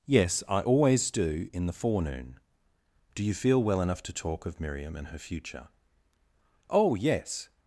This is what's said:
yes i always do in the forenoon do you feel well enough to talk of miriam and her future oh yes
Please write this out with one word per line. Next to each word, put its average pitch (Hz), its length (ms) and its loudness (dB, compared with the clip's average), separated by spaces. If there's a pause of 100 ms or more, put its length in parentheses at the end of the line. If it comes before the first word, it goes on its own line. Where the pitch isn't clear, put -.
yes 104 420 4
i 98 140 0
always 131 500 4
do 82 420 -2
in 90 140 -2
the 85 60 -4
forenoon 69 680 -4 (760)
do 104 80 -4
you 104 100 0
feel 127 300 2
well 101 180 2
enough 90 220 0
to - 100 -12
talk - 320 -6
of 82 160 -10
miriam 73 360 -8
and 73 120 -10
her 78 100 -14
future 69 520 -12 (1000)
oh 196 260 4
yes - 540 -2 (160)